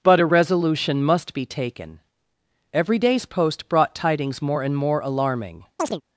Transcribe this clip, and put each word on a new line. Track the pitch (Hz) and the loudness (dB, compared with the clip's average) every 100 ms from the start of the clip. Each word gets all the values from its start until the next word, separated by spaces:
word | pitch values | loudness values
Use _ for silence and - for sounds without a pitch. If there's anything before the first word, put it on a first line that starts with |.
But | 185 180 | 6 6
a | |
resolution | 165 170 160 180 165 156 - 139 | 6 4 4 0 0 -2 -2 0
must | 143 170 - | 2 0 -2
be | 143 127 | -10 -8
taken. | - 123 - 82 80 _ _ _ _ _ _ _ | -6 -8 -8 -18 -18 _ _ _ _ _ _ _
Every | 151 170 226 | -2 0 2
day's | 240 254 - | 2 0 -2
post | - 160 - - | -2 -2 -2 -2
brought | 160 151 | 2 2
tidings | - 165 151 139 131 | 0 -2 -2 -4 -4
more | 143 147 | -4 -2
and | 135 143 | -2 -2
more | 143 151 | 0 -2
alarming. | 139 135 135 127 98 82 - - 320 180 _ | -2 -2 -2 -2 -8 -14 -20 -8 -6 -6 _